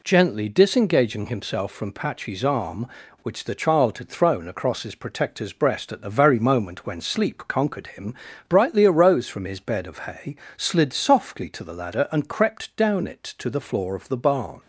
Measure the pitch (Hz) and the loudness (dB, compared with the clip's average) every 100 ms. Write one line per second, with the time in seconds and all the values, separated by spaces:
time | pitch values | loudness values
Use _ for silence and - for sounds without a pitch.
0 | - 180 180 107 104 107 196 254 202 156 | 4 4 4 0 0 4 6 4 2 2
1 | 113 107 101 110 - 104 95 - 104 - | 2 -2 -6 -6 -6 -6 -6 -6 -10 -6
2 | 147 123 - 95 131 131 85 87 123 - | -8 -6 -10 -2 0 0 -4 -8 -10 -12
3 | - _ - - - 101 - 160 120 - | -20 _ -10 -8 -8 -2 2 4 2 0
4 | - - 170 110 85 - 135 113 110 - | -14 2 2 2 -6 -4 -2 -2 -8 -10
5 | 107 - 151 - 104 - 143 107 - 104 | -12 -6 -6 -4 -10 0 0 0 -10 -10
6 | 104 107 147 120 120 131 92 92 - 85 | -2 4 4 6 2 2 -2 -8 -10 -8
7 | - - 202 - - 131 147 - - - | -6 -2 -2 -2 -4 -2 -2 -4 -14 -10
8 | 101 123 - - _ 180 269 208 202 160 | -10 -10 -18 -20 _ 4 4 4 4 8
9 | 180 156 - 104 95 95 - 107 90 80 | 6 6 0 -8 -8 -8 -4 -4 -4 -12
10 | - 123 - 143 - - - 170 143 - | -12 -12 -12 -14 -18 -8 -2 2 2 0
11 | - 277 - - 87 - 85 85 87 104 | 4 4 2 -10 -10 -10 -12 -8 -4 -2
12 | 143 156 - - 220 220 - - 214 202 | 0 -2 -4 0 -2 -2 -16 -2 0 0
13 | - - - - 123 131 - 110 92 95 | -4 -10 -18 -8 -6 -6 -4 -4 -2 -6
14 | - 127 139 139 85 - | -6 0 0 0 -6 -12